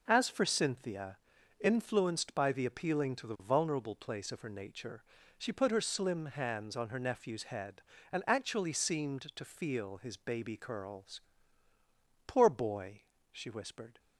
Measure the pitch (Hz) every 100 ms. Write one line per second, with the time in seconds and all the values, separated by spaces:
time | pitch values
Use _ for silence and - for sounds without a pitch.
0 | - 233 247 - 196 - 151 120 120 98
1 | 98 - _ _ _ _ 190 233 - 214
2 | 180 165 - - 139 131 127 - 160 151
3 | 139 127 113 107 95 139 160 139 110 101
4 | - 107 - 113 110 101 98 - 113 -
5 | _ - - _ - - 262 220 - -
6 | 190 170 156 147 123 110 107 123 113 127
7 | 127 120 - 110 - 113 101 - _ -
8 | - 185 - 262 - 226 175 143 - 160
9 | 147 135 147 - 135 - 160 127 98 98
10 | 127 101 - 117 113 110 - 107 95 98
11 | - - _ _ _ _ _ _ _ _
12 | _ _ - 262 233 120 113 101 95 104
13 | _ _ _ - - 110 95 - 113 -
14 | _